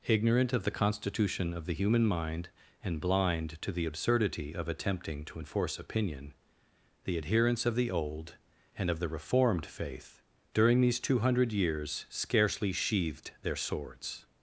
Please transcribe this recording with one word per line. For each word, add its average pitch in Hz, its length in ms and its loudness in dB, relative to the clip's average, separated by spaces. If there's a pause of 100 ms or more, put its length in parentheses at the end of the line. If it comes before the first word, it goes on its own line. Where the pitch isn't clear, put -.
Ignorant 117 460 4
of 104 120 0
the 101 80 0
constitution 101 800 0
of 85 120 -4
the 87 80 -2
human 107 320 2
mind, 85 440 0 (340)
and 87 160 -2
blind 85 600 0
to - 100 -4
the 85 140 -2
absurdity 87 680 0
of 85 120 -4
attempting 82 580 -4
to - 140 -10
enforce 82 420 -4
opinion, 73 560 -4 (720)
the 87 140 -2
adherents 113 480 2
of 110 80 0
the 117 160 0
old 80 460 -4 (400)
and 92 120 0
of 82 120 0
the 85 80 -2
reformed 95 580 2
faith, - 560 -10 (300)
during 117 280 6
these 123 200 2
two 127 180 0
hundred 123 340 2
years, 80 560 -2
scarcely 107 600 0
sheathed 85 600 -2 (100)
their 78 140 -2
swords. - 720 -8 (160)